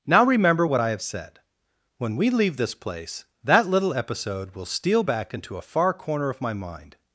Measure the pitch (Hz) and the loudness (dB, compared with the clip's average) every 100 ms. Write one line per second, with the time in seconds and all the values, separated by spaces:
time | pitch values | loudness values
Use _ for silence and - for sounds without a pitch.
0 | - 180 247 247 185 165 170 131 117 107 | 6 6 6 4 4 4 2 2 2 -2
1 | - 95 80 _ _ _ _ _ _ _ | -6 -10 -12 _ _ _ _ _ _ _
2 | 117 110 226 240 202 143 95 - - 85 | -4 0 0 2 0 0 -4 -4 -8 -8
3 | 82 - - _ 110 190 208 185 190 127 | -10 -14 -18 _ 2 2 4 0 0 -2
4 | - 113 107 98 95 95 90 - 170 220 | -4 -6 -6 -6 -8 -12 -10 -4 0 0
5 | 180 113 98 104 - 92 - 156 185 185 | 0 -4 -4 -10 -10 -12 -4 0 0 -2
6 | - 147 143 127 120 104 90 80 76 - | -6 -4 -4 -4 -4 -4 -8 -12 -18 -20
7 | _ | _